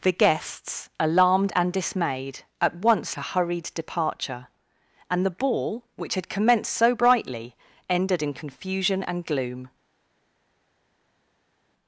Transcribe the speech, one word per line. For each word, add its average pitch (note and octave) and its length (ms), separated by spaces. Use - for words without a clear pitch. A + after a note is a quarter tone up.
The F#3+ 100
guests, - 760
alarmed F#3 560
and F3+ 160
dismayed, C#3+ 720
at E3+ 160
once F3+ 420
a C#3 40
hurried F3 520
departure, C#3+ 760
and F3+ 160
the F3+ 120
ball, G#3+ 460
which D3+ 180
had F#3 160
commenced A3 440
so A#3+ 220
brightly, C3+ 600
ended F3+ 320
in D3 100
confusion F#3 680
and F3 240
gloom. B2+ 440